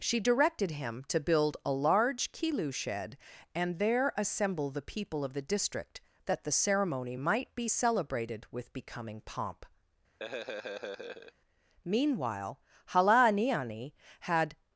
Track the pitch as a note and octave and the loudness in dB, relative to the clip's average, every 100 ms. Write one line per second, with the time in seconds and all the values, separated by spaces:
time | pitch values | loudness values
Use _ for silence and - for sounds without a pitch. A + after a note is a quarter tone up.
0 | - A#3 A#3+ A#3+ D#4 - F#3 D3 B2+ A#2 | 0 2 4 6 4 4 -2 -2 -6 -6
1 | C#3 E3 D3 D#3+ D3+ D3 C#3+ C3+ D3 G3 | -2 0 4 4 4 0 -2 2 4 4
2 | A#3+ B3 - - D#4+ C#4+ D3+ C3+ B2 G2+ | 2 0 -6 -2 -2 0 -2 -2 -4 -4
3 | F#2+ B2 - - - E3+ F3 E3+ G#3 A#3+ | -6 -10 -20 -20 -10 -4 -2 0 2 2
4 | C4+ - G#3 - G3+ E3+ C#3+ C#3 - G#3+ | 0 0 -4 0 0 0 -2 -4 -6 -6
5 | G#3 D3+ C#3 C#3 C#3 G3+ - A#2 - - | -4 -4 -2 -4 -2 -2 -2 -4 -8 -18
6 | _ _ - F#3 - - G#3 G3 F#3+ C3 | _ _ -4 -2 0 0 2 2 2 0
7 | B2 B2 D3 A3 - - A#3 - A#3 A3+ | -4 -2 0 0 -2 -6 -4 0 2 2
8 | D3 B2 A2+ A2 - A#2+ - C3 - - | 0 -2 -2 -6 -6 -8 -6 -10 -10 -10
9 | A2 G#2+ - - G#2 F2 - _ _ _ | -8 -10 -10 -6 -6 -6 -18 _ _ _
10 | _ _ A2 B2 A2+ G#2 A2 G2+ G#2 G2 | _ _ -8 -8 -6 -8 -6 -8 -8 -8
11 | - - - _ _ _ _ _ E3+ G#3+ | -10 -12 -16 _ _ _ _ _ -2 0
12 | D4 A3+ B2 G2+ G2 C3 _ - - F3+ | 2 0 -2 -2 -6 -8 _ -20 0 4
13 | F#3+ A#3 A#3+ G3+ B3 G3 B2 A2 C#3 _ | 6 8 6 4 2 0 -2 -6 -10 _
14 | - - - E3 D#3 - _ | -20 -14 0 2 2 -4 _